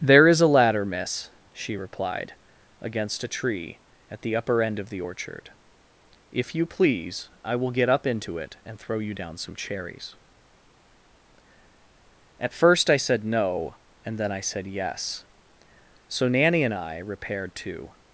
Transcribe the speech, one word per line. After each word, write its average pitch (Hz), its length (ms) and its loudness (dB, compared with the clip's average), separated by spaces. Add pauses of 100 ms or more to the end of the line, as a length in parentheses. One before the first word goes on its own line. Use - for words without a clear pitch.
"'There 139 240 10
is 165 140 8
a 165 60 8
ladder, 117 360 6
Miss,' 92 460 -6 (240)
she - 240 -8
replied, 95 560 -6 (500)
'against 110 420 -4
a 117 40 -8
tree 101 520 -4 (300)
at - 120 -14
the 110 120 -2
upper 113 280 2
end 107 180 0
of 101 80 -10
the 95 140 -8
orchard. 87 500 -10 (800)
If 120 220 -4
you 160 140 0
please, 95 640 -2 (140)
I 117 120 -2
will 127 160 -2
get 123 180 2
up 135 160 2
into 107 320 -4
it 76 280 -10
and 101 120 -14
throw 110 220 -6
you 107 140 -6
down 85 240 -10
some - 180 -12
cherries.' - 600 -10 (2250)
"At 123 120 -4
first 170 360 6
I 147 80 6
said 120 260 0
'No,' 95 520 0 (300)
and 113 120 -6
then 104 160 -2
I 98 80 -6
said 95 260 -8
'Yes.' 95 560 -8 (840)
So - 180 0
Nanny 151 360 2
and 117 100 0
I 82 240 -8
repaired 98 680 -8
to 85 320 -10 (180)